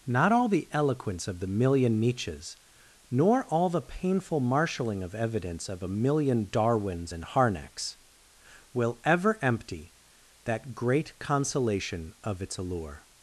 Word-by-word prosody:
Not 130 - +5
all 240 +1 +6
the 185 -8 +1
eloquence 125 - -1
of 95 -4 -6
the 95 - -5
million 120 +2 +3
Nietzsches, 115 -10 -2 0.5
nor 205 - +4
all 170 +4 +2
the 175 -2 0
painful 185 +3 -2
marshalling 130 - 0
of 90 - -10
evidence 105 -7 -4
of 95 -1 -9
a - - -4
million 125 +2 +1
Darwins 100 -7 0
and 85 -1 -10
Harnacks, 100 - 0 0.8
will 120 -1 -1
ever 180 +8 +4
empty 105 - -2 0.5
that 115 +2 -4
great 125 +7 0
consolation 120 - -1
of 100 -3 -5
its 95 - -6
allure. 85 -6 -8
120 Hz, 135 wpm, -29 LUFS, 95-145 Hz, 0.8 s, all